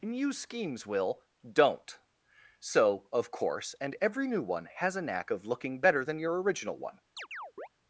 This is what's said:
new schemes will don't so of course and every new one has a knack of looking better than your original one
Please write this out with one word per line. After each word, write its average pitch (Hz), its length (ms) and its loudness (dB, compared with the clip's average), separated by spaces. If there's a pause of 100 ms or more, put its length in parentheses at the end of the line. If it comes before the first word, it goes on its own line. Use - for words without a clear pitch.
new 247 320 -2
schemes 175 540 -6
will 101 340 0 (300)
don't - 480 6 (640)
so 104 480 4
of 120 200 0
course 90 500 -4
and 139 200 -6
every 220 260 0
new 220 160 -2
one 87 320 -4
has 185 200 -2
a 190 60 -4
knack 95 300 -4
of 101 160 -4
looking 127 320 -4
better 143 260 4
than 156 160 -4
your 170 220 -2
original 175 360 -2
one - 220 -10 (920)